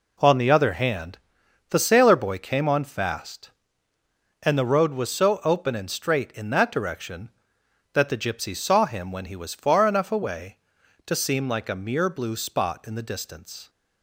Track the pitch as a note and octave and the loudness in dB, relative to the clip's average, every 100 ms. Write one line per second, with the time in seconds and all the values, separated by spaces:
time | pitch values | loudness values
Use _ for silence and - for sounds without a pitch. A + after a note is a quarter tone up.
0 | _ _ C#3+ B2+ B2 D3+ B2+ E2+ B2+ F#2+ | _ _ 4 6 4 4 4 0 -2 -2
1 | E2 - _ _ _ _ _ E3 - A#3 | -8 -16 _ _ _ _ _ -2 4 6
2 | B3 D#3+ G#2 F#2+ - C3 D3+ C#3+ C#3 - | 8 6 2 -6 -2 -2 0 0 -2 -4
3 | F#2+ D2+ - - - _ _ _ _ _ | -4 -4 -10 -18 -20 _ _ _ _ _
4 | _ _ _ _ D#3+ C#3+ B2 C#3+ D#3+ C3 | _ _ _ _ 0 0 2 2 2 0
5 | A#2+ - F#3+ G3+ D#3 F3+ C#3+ A#2 F#2 - | -6 2 2 2 0 0 -2 -6 -8 -6
6 | - D3+ A2+ - G#2+ D3 A#3 C3 G2 D#2 | 0 0 -2 -8 -2 0 0 0 -4 -8
7 | - F2 A2+ _ _ _ _ _ _ - | -12 -12 -14 _ _ _ _ _ _ 0
8 | C#3+ A#2 A#2 A2+ - F2+ - G3 G#3 G#2 | 0 0 -4 -6 -8 -8 2 2 2 -4
9 | F#2 F#2 F2+ F#2+ E2+ - C#3+ F3 G#3+ G3+ | -8 -8 -10 -10 -10 -4 2 4 4 0
10 | F3+ A3 C#3 E2+ F#2 _ _ _ _ _ | -2 -4 -4 -6 -10 _ _ _ _ _
11 | - E3 - C3+ C3 A2 G#2 F#2+ G2+ C3+ | -6 -4 -2 -2 0 -4 -4 -6 -4 -2
12 | F#3 D#3+ A#2 A2+ - - F2+ E2 - A2+ | -2 -2 -6 -6 -4 -2 -2 -4 -10 -10
13 | A2+ G2 - D#2+ F2 - - _ _ _ | -8 -10 -10 -14 -16 -18 -20 _ _ _